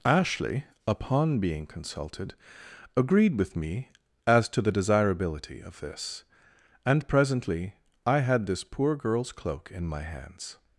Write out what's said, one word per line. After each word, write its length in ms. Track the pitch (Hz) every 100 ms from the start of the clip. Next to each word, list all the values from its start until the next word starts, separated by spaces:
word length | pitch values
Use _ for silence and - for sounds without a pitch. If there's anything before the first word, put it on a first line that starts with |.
Ashley, 600 | 117 160 180 - 57 120 - _ -
upon 520 | 107 - 131 160 131
being 280 | 92 76 78
consulted, 680 | 82 78 - 76 - 95 - - - - - - -
agreed 400 | 131 196 214 120
with 180 | 92
me 340 | 85 78 101 131 _ _ _
as 240 | - 117 -
to 120 | -
the 100 | 107
desirability 920 | 101 95 104 104 90 90 76 - 67
of 200 | - -
this, 440 | 76 - - - _ _ _ _ _ _ 127
and 220 | 151 -
presently 680 | 143 139 127 - 82 92 _ _ _ -
I 140 | 143
had 260 | 127 127 98
this 180 | 92
poor 320 | - - 139 147
girl's 360 | 110 117 127
cloak 380 | - 87 73 -
in 160 | 92 85
my 160 | 76
hands. 560 | 78 73 67 - - - _